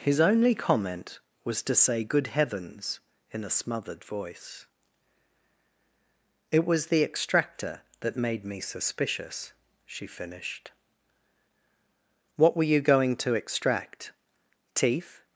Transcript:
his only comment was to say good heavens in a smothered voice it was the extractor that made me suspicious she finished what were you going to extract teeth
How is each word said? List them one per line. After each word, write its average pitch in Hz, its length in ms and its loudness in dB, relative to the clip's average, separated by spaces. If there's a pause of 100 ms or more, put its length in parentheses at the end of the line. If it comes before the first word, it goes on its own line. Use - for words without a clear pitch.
his 143 180 2
only 226 360 6
comment 95 640 0 (240)
was 117 180 -4
to - 140 -2
say 117 280 4
good 139 220 2
heavens 107 760 -2 (300)
in 110 140 -6
a 98 80 -6
smothered 113 520 -6
voice - 640 -10 (1900)
it 160 120 4
was 165 220 0
the 156 160 4
extractor - 800 -2 (180)
that 117 160 -4
made 117 300 -2
me 101 160 -8
suspicious - 920 -6 (340)
she - 220 -12
finished - 640 -12 (1700)
what 165 220 6
were 160 120 0
you 151 120 4
going 131 420 4
to 127 80 0
extract - 800 -2 (600)
teeth - 480 -2 (120)